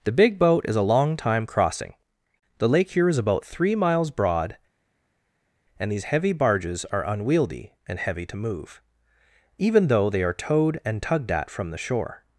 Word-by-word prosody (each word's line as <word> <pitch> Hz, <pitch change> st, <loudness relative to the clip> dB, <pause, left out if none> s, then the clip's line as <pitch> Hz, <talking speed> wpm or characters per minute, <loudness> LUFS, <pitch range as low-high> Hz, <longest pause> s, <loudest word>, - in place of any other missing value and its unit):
The 105 Hz, -, -1 dB
big 205 Hz, -, +5 dB
boat 170 Hz, -1 st, +5 dB
is 110 Hz, -, -1 dB
a 110 Hz, -, +2 dB
long 140 Hz, +10 st, +3 dB
time 115 Hz, -6 st, -1 dB
crossing; -, -, -1 dB, 0.6 s
the 115 Hz, -, +2 dB
lake 180 Hz, +9 st, +3 dB
here 175 Hz, -1 st, +3 dB
is 165 Hz, -8 st, +2 dB
about 105 Hz, -4 st, 0 dB
three 185 Hz, +6 st, -1 dB
miles 165 Hz, -5 st, +1 dB
broad, 85 Hz, -, -2 dB, 1.2 s
and -, -, -4 dB
these 105 Hz, -2 st, -4 dB
heavy 180 Hz, +7 st, 0 dB
barges 95 Hz, -, 0 dB
are 100 Hz, -1 st, -2 dB
unwieldy 120 Hz, +8 st, -1 dB, 0.2 s
and -, -, -7 dB
heavy 85 Hz, 0 st, -5 dB
to -, -, -12 dB
move, 105 Hz, -1 st, -8 dB, 0.7 s
even 210 Hz, -2 st, +4 dB
though 105 Hz, -4 st, +3 dB
they 95 Hz, -2 st, -1 dB
are 90 Hz, 0 st, -1 dB
towed 155 Hz, -, +1 dB
and 110 Hz, -1 st, -4 dB
tugged 160 Hz, -7 st, -2 dB
at -, -, -3 dB
from 85 Hz, -, -7 dB
the 80 Hz, -, -10 dB
shore. -, -, -5 dB
120 Hz, 180 wpm, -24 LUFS, 100-165 Hz, 1.2 s, big